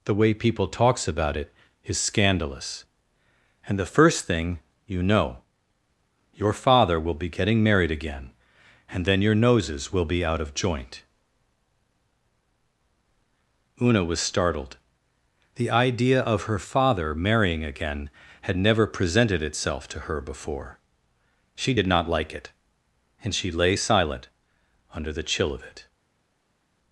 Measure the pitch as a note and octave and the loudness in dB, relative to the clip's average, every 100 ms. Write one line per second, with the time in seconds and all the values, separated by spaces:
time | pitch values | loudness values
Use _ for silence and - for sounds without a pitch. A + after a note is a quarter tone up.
0 | - G2+ A2 G#2+ A#2 G#2+ F#2+ - A#2+ B2+ | -2 2 2 4 0 0 -4 2 2 2
1 | - D#2+ D2+ C#2+ C#2+ _ _ _ - - | -4 -2 -2 -4 -8 _ _ _ -8 -4
2 | - - G2 F#2 D2+ C2+ - - _ _ | -2 2 2 2 -2 -8 -12 -14 _ _
3 | _ _ _ _ _ _ - G2 F2+ - | _ _ _ _ _ _ -6 -4 0 6
4 | D#3+ - - E2+ E2+ F2 _ _ - F#2 | 6 4 -4 -4 -2 -6 _ _ -8 -2
5 | F#2 G#2+ C#2+ B1+ _ _ _ _ _ _ | 2 2 2 -6 _ _ _ _ _ _
6 | _ _ _ - G2+ G2+ - B2+ F#2+ E2 | _ _ _ -4 -2 0 4 4 4 0
7 | E2 D#2 F2 - F#2 A2+ G#2+ G2+ E2 D#2 | -2 -6 -6 -2 0 2 4 4 2 -2
8 | D#2+ C#2 C2 _ _ _ _ _ _ F#2+ | -6 -12 -16 _ _ _ _ _ _ -4
9 | F2+ G2 G#2 G#2+ A#2+ A#2+ F2 C#2+ - F#2 | 2 2 4 4 4 4 0 -8 -4 -2
10 | E2 F2 E2 D#2+ D2+ - G2 D2 B1+ - | 0 -2 -2 -2 -4 -4 -4 -4 -10 -20
11 | _ _ _ _ _ _ _ _ _ _ | _ _ _ _ _ _ _ _ _ _
12 | _ _ _ _ _ _ _ _ _ _ | _ _ _ _ _ _ _ _ _ _
13 | _ _ _ _ _ _ _ _ B2 A2 | _ _ _ _ _ _ _ _ 4 4
14 | E2+ E2 - - F2 D2+ C#2 - _ _ | 2 -2 -2 0 0 -2 -10 -16 _ _
15 | _ _ _ _ _ - A#2+ A#2 B2+ A2+ | _ _ _ _ _ -6 0 2 0 0
16 | B2 C3 A#2 G#2 - G#2 - C#3 C3 G2 | 2 2 2 -2 -2 -6 -2 0 2 0
17 | D#2 D#2 F#2+ A2+ G2 E2 D#2 C#2 D#2 D2 | -2 -2 2 2 2 0 -6 -8 -8 -6
18 | D2 _ - - - F2+ G#2 A2 G2+ - | -10 _ -20 -10 -6 0 2 4 2 0
19 | F#2 G2 A#2+ F2 D2+ - F2 C#2 - D2+ | 0 2 2 0 -4 -4 -6 -6 -10 -12
20 | - D2+ C2+ C#2 - C#2 B1 - _ _ | -8 -8 -8 -12 -8 -8 -10 -20 _ _
21 | _ _ _ _ _ - - B2 F#2 F2 | _ _ _ _ _ -6 -2 0 2 2
22 | E2 D#2+ D#2 D2 - _ _ _ _ _ | 2 -2 -4 -10 -16 _ _ _ _ _
23 | _ _ G#2 - F#2+ E2 F2+ G2 - G#2 | _ _ -6 -4 -4 0 2 2 2 2
24 | D#2+ C2+ - _ _ _ _ _ _ - | 2 -4 -12 _ _ _ _ _ _ -10
25 | D#2 D2+ D2+ - F2 C2 - - - _ | -8 -8 -6 -2 -2 -2 -12 -20 -20 _
26 | _ _ _ _ _ _ _ _ _ | _ _ _ _ _ _ _ _ _